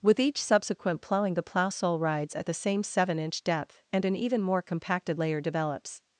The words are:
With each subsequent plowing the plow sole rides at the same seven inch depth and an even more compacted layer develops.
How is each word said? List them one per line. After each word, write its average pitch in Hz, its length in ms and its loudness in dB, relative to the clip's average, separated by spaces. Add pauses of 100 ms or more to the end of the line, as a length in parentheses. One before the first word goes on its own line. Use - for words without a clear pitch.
With 214 160 6
each 277 220 2
subsequent 196 600 0
plowing 196 340 0
the 170 80 0
plow 185 260 0
sole 175 320 0
rides 151 340 0
at 165 140 -6
the 165 80 -2
same 202 300 -2
seven 185 340 0
inch 160 240 -4
depth - 400 -2 (100)
and 190 140 0
an 190 100 0
even 226 280 0
more 185 180 2
compacted 175 580 -4
layer 160 220 0
develops. 156 640 -4 (180)